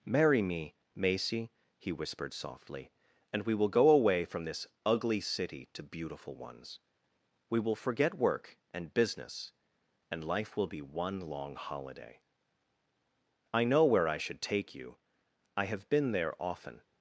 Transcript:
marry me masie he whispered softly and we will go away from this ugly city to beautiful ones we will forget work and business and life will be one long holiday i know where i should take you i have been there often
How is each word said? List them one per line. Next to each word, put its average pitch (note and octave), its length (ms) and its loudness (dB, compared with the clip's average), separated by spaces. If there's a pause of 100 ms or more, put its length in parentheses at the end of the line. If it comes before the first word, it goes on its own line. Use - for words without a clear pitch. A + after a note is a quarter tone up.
marry C#3 360 4
me E2+ 340 -2 (200)
masie G2 540 0 (280)
he - 140 -6
whispered D2 420 -6
softly C2+ 580 -12 (400)
and G#2 140 -4
we A2+ 80 0
will G#2 140 4
go A#2 220 6
away G#2 360 6
from E2+ 200 -6
this D#2 220 -8 (180)
ugly A2+ 360 2
city - 520 -6
to D#2+ 100 -12
beautiful D2+ 520 -10
ones A#1+ 440 -14 (720)
we A#2 100 4
will A2 160 2
forget C#3 400 0
work G#2+ 420 0 (160)
and E2+ 200 -8
business - 600 -2 (580)
and E2 120 -6
life F#2 340 -2
will G2 100 0
be D#2 140 -10
one F2 400 -4
long C#2+ 340 -8
holiday C2 680 -12 (1300)
i A#2 120 2
know C#3+ 200 4
where G2+ 220 6
i D2+ 100 0
should - 240 -8
take G2+ 340 -4
you B1+ 220 -14 (600)
i G2+ 80 0
have G2 240 -6
been D3 220 2
there E2+ 300 0
often E2+ 420 -8 (180)